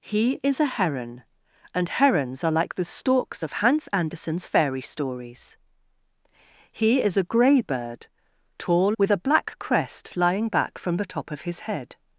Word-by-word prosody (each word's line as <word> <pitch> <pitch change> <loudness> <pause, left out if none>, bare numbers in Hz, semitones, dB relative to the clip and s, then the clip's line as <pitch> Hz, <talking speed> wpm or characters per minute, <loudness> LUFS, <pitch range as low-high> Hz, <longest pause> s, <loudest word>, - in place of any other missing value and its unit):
He 225 +5 0
is 275 +1 0
a 305 - +4
heron, 135 - -3 0.5
and 180 0 0
herons 145 - +2
are 165 - +2
like 160 +2 0
the 180 - -1
storks 255 +3 -1
of 160 -2 -5
Hans 265 +8 +2
Andersen's 170 -2 -2
fairy 135 -3 +2
stories. 125 -3 -6 1.1
He 230 +4 +2
is 205 -2 +1
a 195 - +4
grey 245 +8 +5
bird, 120 - -6 0.5
tall 185 +5 +2
with 200 0 +2
a 205 - +5
black 285 - +1
crest - - -2
lying 180 +6 +2
back - - -1
from 175 -1 -2
the 205 - -2
top 170 - -7
of 150 - -8
his 175 0 -5
head. 200 - -7
180 Hz, 165 wpm, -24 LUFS, 150-225 Hz, 1.1 s, grey